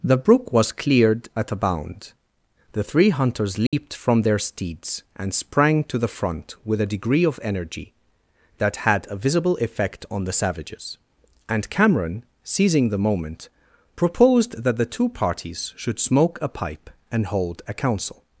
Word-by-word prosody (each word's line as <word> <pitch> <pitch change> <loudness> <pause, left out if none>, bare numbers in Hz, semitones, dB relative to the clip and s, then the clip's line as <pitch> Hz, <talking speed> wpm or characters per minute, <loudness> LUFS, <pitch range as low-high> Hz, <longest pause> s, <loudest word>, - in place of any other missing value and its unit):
The 130 - +5
brook 230 - +5
was 115 -2 +4
cleared 115 -5 +3
at 110 - -3
a - - -1
bound; 90 -6 -4 0.6
the 105 - -2
three 175 - +5
hunters 115 - -1
leaped 145 +6 -1
from 115 -2 +2
their 105 -2 +2
steeds 95 -5 -6
and 95 +1 -6
sprang 150 +9 +3
to 125 - -4
the 115 - +1
front 85 -6 -6
with 110 0 -1
a 105 0 -2
degree 120 - +1
of 160 -6 +1
energy 95 -6 -6 0.6
that - - 0
had - - +2
a 100 - -8
visible 170 - +1
effect 110 -4 -4
on 100 -3 -4
the 95 0 -5
savages; - - -4 0.5
and 110 -1 -2
Cameron, 120 - +2 0.2
seizing 160 - +3
the 100 -1 -1
moment, 85 -7 -3 0.5
proposed 235 - +4
that 125 -3 +1
the 120 -1 +1
two 245 - 0
parties 245 - -4
should - - -5
smoke 155 +6 +3
a - - -2
pipe - - -9 0.2
and 110 -3 -1
hold 90 -3 -3
a - - -6
council. - - -3
115 Hz, 165 wpm, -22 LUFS, 100-150 Hz, 0.6 s, The